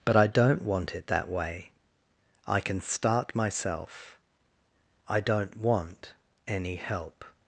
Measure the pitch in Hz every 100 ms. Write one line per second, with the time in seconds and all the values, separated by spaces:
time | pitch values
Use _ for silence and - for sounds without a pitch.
0 | - 110 107 113 123 160 107 95 87 90
1 | - 85 90 90 82 87 - _ _ _
2 | _ _ _ _ - 101 - 95 - -
3 | 117 117 - 117 107 - 98 80 80 -
4 | - - _ _ _ _ _ _ _ _
5 | - 107 107 107 98 113 110 110 85 95
6 | - - _ _ - 98 90 90 - 95
7 | 80 _ - _